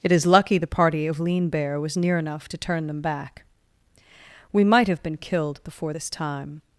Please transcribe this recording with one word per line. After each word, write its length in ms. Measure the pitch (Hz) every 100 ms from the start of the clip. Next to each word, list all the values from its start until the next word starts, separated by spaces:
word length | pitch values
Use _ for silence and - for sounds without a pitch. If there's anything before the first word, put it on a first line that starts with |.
"It 80 | 175
is 140 | 175
lucky 320 | 175 190 196 185
the 100 | 170
party 400 | - 165 160 156
of 120 | 151
Lean 300 | 170 180 175
Bear 300 | 156 143 147
was 160 | 156
near 220 | 175 175 175
enough 320 | 156 151 -
to 100 | 165
turn 300 | - 170 156
them 140 | 151
back. 420 | 156 147 - - _ _ _ _ _ _ _ - - - _
We 120 | 202
might 220 | 202 233 214
have 160 | 170
been 140 | 165 156
killed 440 | - 175 151 143
before 300 | - - 160
this 220 | 156 -
time." 520 | - 156 143 143 151 _